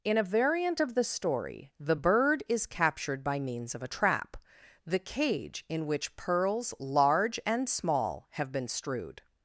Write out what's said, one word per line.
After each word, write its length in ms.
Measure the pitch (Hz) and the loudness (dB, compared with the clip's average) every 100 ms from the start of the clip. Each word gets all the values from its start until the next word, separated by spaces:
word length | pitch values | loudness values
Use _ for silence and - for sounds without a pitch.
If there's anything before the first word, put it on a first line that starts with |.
In 140 | 214 220 | 2 2
a 60 | |
variant 580 | 190 220 262 339 359 330 | 4 4 4 2 0 0
of 140 | 294 | 0
the 100 | 240 | 2
story 680 | 233 - 180 131 76 55 - _ | 0 0 0 0 -2 -10 -16 _
the 160 | 147 | -2
bird 500 | 160 170 220 277 302 - | 2 4 4 4 2 0
is 200 | 226 - | -2 -2
captured 560 | - 165 - - 135 | 0 0 0 -6 -4
by 160 | 139 143 | -2 -2
means 340 | 135 120 120 | -4 -6 -6
of 80 | 117 | -8
a 60 | 123 | -8
trap 500 | - 202 127 - - _ - - _ - | 0 2 2 -4 -16 _ -20 -20 _ -4
the 140 | 185 | -4
cage 640 | - 240 302 160 76 - _ | -4 -2 -2 -2 -6 -12 _
in 180 | 160 151 | -4 -2
which 300 | 147 - - | -2 -4 -8
"pearls 580 | - 175 190 220 240 - | -2 0 2 -2 -6 -8
large 600 | 135 143 139 160 226 - - | 0 4 6 6 2 -2 -2
and 220 | 233 262 | -2 -2
small" 600 | - 175 143 104 69 _ | -2 0 2 0 -4 _
have 200 | - 135 | -6 -4
been 160 | 135 123 | -2 -4
strewed. 540 | - - 127 80 65 _ _ | -6 -4 -4 -6 -12 _ _